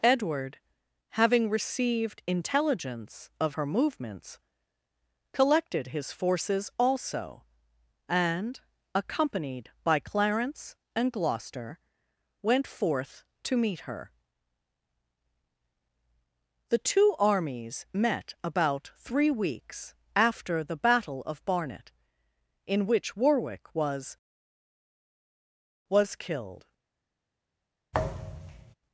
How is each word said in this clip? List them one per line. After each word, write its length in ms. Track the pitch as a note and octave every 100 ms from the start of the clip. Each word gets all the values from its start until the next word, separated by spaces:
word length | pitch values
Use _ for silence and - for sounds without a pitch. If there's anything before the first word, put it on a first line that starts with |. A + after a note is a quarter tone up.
Edward, 540 | A#3+ B3+ G3 C#3+ C3+ - _ _ _ _ _
having 400 | - A3+ A#3+ A3
received 720 | A3 - - B3 A#3 A3+ -
intelligence 1040 | - F3+ - C#4+ D#4 A3 C3 A#2 G#2+ - - _
of 160 | D#3
her 140 | D3 C#3+
movements, 720 | F#3 D4+ - A#2 G2 - - _ _ _ _ _ _ _ _ _
collected 560 | - C4+ D#4 _ D#3+ B2
his 240 | D3 C#3
forces 580 | - F3+ F3+ - G3 G3+ -
also, 640 | B3 C4+ - B2+ E2+ A1+ _ _ _ _ _ _ -
and, 540 | F3+ F3 E3+ A3+ C4 _ _ _
accompanied 760 | G3 - - D4+ F#3 D3 B2+ - _
by 160 | - D3+
Clarence 760 | - G#3 G#3 G#3+ B3 - - - _
and 160 | - B3
Gloucester, 680 | A#3+ E3 A2+ - C3 A#2 D#3 _ _ _ _ _ _
went 260 | G#3 B3+ C4+
forth 560 | - F3+ C3+ C3 - _ _
to 140 | - B3
meet 240 | A3+ F3
her. 300 | - G2+ - _ _ _ _ _ _ _ _ _ _ _ _ _ _ _ _ _ _ _ _ _ _ _ _ _ _
The 80 | A#3
two 380 | - G4 G#4 F4
armies 680 | G#3 G3 D#3 B2 A2+ - -
met 420 | G3 A3+ B2+ - -
about 480 | E3+ F3+ D#3 C#3 -
three 360 | _ - B3+ D4+
weeks 640 | A#3+ F#3 A#2+ - - - _ _
after 480 | G3 A#3 - - E3
the 140 | D3+ D#3+
battle 440 | A#3 A#3+ F#3 C3+
of 200 | - D3+
Barnet, 460 | - F3+ D3+ G2+ - _ _ _ _ _ _ _
in 200 | - G3
which 300 | G3 A#3 -
Warwick 580 | - C4 C#4+ C#3+ F#2+ -
was 440 | D#3+ D3 C#3 C3+ - _ _ _ _ _ _ _ _ _ _ _ _ _ _ _ _ _
was 280 | G3+ G3+ -
killed. 500 | - D3 G2+ F#2 - _ _ _ _ _ _ _ _ _ _ _ _ - - - - - - - - _ _